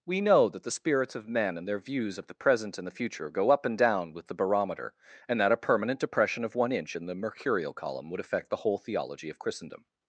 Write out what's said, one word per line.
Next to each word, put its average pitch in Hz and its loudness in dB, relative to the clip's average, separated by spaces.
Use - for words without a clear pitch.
We 185 -2
know 185 8
that - -8
the 120 -6
spirits 135 0
of 110 -12
men 104 0
and 87 -8
their 104 0
views 107 -4
of 95 -10
the - -20
present 110 2
and 90 -8
the 90 -10
future 98 -6
go 98 2
up 139 4
and 113 -2
down 98 2
with 82 -12
the - -10
barometer, 95 0
and 120 0
that 101 4
a 98 6
permanent 120 0
depression 117 0
of 113 -6
one 120 2
inch 87 -4
in 85 -8
the 90 -6
mercurial 98 -2
column 71 -8
would 92 -6
affect - -4
the - -4
whole 101 2
theology 78 -6
of 76 -10
Christendom. - -8